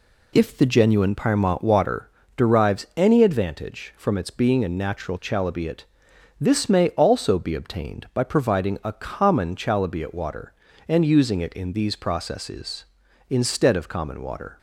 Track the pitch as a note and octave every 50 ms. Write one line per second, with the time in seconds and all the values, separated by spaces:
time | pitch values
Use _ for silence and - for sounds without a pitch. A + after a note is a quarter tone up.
0 | _ _ _ _ _ _ - A3+ A3 - - - C#3+ B2+ A#2+ A#2+ A2 A2 A2 G2+
1 | G2 F#2+ G2+ - - A#2 G#2+ G#2 G2+ F2+ F2 - - A2 G#2+ G2 F2+ - A#1+ A1
2 | - _ _ _ _ _ _ - B2 A2+ A#2 A2+ G#2+ G#2 G2 - - _ _ E3
3 | F3+ G#3+ A#3 A#3+ A3+ G3+ C#3+ A#2 F#2+ E2 D2 - - - - - - - _ _
4 | - A2+ G#2 F#2 F2 - - - B2 B2 C3 C3 A2+ F2 F2 F#2 G2 G2 G2+ -
5 | - - F2+ F2+ - - A#2 G2+ F#2+ F2+ E2 F2 E2 D#2 C#2+ - - _ _ _
6 | _ _ _ - - _ _ _ C#3+ A3 C#4+ - - - G3 F3+ F3 - - -
7 | D3 G3 B3 B3+ - - G2 F2 - E2+ D#2 D2 - - - F2+ C#2+ A#1 G1+ -
8 | - - _ A#2+ C3 - - D#3 B2+ A2 G2+ F#2+ F#2 G2 G2+ - - G#2+ - _
9 | - - - - G3 G3+ F3 A#2+ F2+ E2 F2+ - - B2 G#2+ G2+ F#2+ E2+ D2+ E2
10 | D2+ - - E2+ E2 D2 - G#1+ - - _ _ _ _ _ _ _ - D#3 E3+
11 | E3+ D3+ D#3 D3+ C3+ A#2 G#2 F2 E2+ D#2+ - - F#2 F#2 F2+ A2 G#2+ G#2 - -
12 | - G2+ E2+ E2 - - D2 C#2+ - - G1+ - - - - - - _ _ _
13 | _ _ _ _ _ _ C3 B2 B2 - - - D#3+ C3+ G#2 F2 D#2+ - - F2+
14 | D#2+ C#2+ C2 C2 C2 C2 A1+ - - - - _